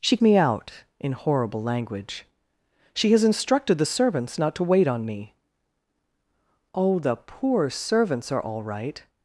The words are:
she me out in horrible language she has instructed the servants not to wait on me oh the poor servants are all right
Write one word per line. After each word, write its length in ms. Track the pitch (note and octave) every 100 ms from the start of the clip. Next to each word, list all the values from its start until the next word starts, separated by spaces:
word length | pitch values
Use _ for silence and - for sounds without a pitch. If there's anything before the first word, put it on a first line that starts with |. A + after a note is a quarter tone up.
she 160 | - A#3+
me 160 | A3 G3+
out 460 | D3 G#2+ - - _ _
in 120 | C#3
horrible 500 | B2+ - C#3+ A2+ A2
language 640 | A2+ A#2+ A2+ G2+ G2+ - - _ _ _ _ _ _
she 180 | - G#3+
has 140 | A3 A3
instructed 520 | G#3+ - C#4 - D#3+
the 80 | D3+
servants 520 | - B3+ D#3 B2 -
not 180 | D3+ -
to 80 |
wait 220 | F3 F#3 D#3+
on 180 | A#2+
me 300 | A2 G#2 G2+ _ _ _ _ _ _ _ _ _ _ _ _ _ _
oh 280 | F#3 F#3+ F#3
the 160 | C#3+ A#2
poor 520 | - - C4+ E3+ C#3
servants 600 | - - A3 A3 B2+ -
are 80 | C3+
all 220 | - A2
right 400 | G#2+ G#2 B2 - _ _